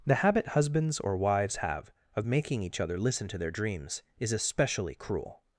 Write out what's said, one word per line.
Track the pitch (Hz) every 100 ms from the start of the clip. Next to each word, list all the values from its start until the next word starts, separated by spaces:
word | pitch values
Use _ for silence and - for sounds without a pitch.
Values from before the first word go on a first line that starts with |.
The | -
habit | 135 196 214 -
husbands | 151 147 151 156 151
or | 98
wives | 95 98 101 101 -
have | 87 73 - _ _
of | -
making | 113 139 147 123
each | 92 -
other | 85 87
listen | 120 123 101
to | 90
their | 82
dreams | 95 107 90 71 - _ _
is | 110
especially | 110 - - 135 - 90
cruel. | 65 - 90 - - _